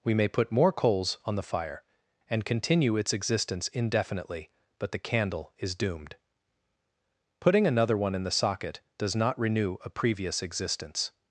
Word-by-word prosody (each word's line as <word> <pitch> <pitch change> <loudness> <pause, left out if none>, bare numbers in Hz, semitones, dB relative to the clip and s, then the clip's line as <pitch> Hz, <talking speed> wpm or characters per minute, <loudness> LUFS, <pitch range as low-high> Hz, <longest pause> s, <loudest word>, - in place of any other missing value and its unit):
We 115 - +2
may 105 -1 +4
put 115 +2 0
more 160 +12 +6
coals 95 - +1
on 110 - -2
the 95 - -3
fire, - - -5 0.5
and 110 -2 -1
continue 120 +1 +3
its 105 0 +1
existence 100 -4 0
indefinitely, 115 -5 -2 0.3
but - - -5
the - - -4
candle 100 -9 -2
is 95 -2 -4
doomed. 85 -6 -5 1.2
Putting 200 +3 +6
another 115 -6 +3
one 100 -1 -1
in 95 - -3
the 90 - -4
socket - - 0 0.2
does 105 -1 -1
not 115 +3 +1
renew 110 -5 0
a - - -9
previous 100 -8 -1
existence. - - -3
110 Hz, 160 wpm, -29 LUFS, 95-115 Hz, 1.2 s, more